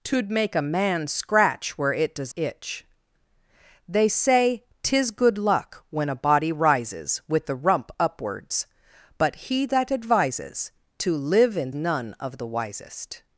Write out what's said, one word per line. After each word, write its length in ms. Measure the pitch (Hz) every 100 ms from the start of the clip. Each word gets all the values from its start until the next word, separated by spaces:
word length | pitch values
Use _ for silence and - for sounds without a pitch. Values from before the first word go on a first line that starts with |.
'Twould 280 | - 262 202
make 240 | 220 214
a 60 | 165
man 460 | 143 175 196 175 147
scratch 680 | - - 214 208 214 - -
where 160 | 139
it 220 | 127 156
does 180 | - 131
itch! 500 | - 147 - - - _ _ _ _ _ _ _ _ - _ -
They 200 | 196 214
say 560 | - - 254 247 240 _ _
'tis 280 | - 269 247
good 280 | 208 240 208
luck 460 | 208 165 - - _
when 180 | 151 143
a 60 |
body 380 | 127 147 147 160
rises 680 | 156 160 135 113 87 73 - -
With 200 | 156 -
the 80 |
rump 360 | 131 160 170 113 -
upwards; 680 | 165 - 107 98 - - - _ _ - _ _
but 180 | 156 -
he 300 | - 262 269
that 260 | 262 254
advises 800 | 269 226 226 143 120 71 - - _ _ _
To 160 | 185 156
live 400 | 139 196 240 190
in 160 | 131
none 400 | 143 170 151 113 -
of 180 | 135 123
the 100 | 117
wisest. 760 | 113 110 - - - - - _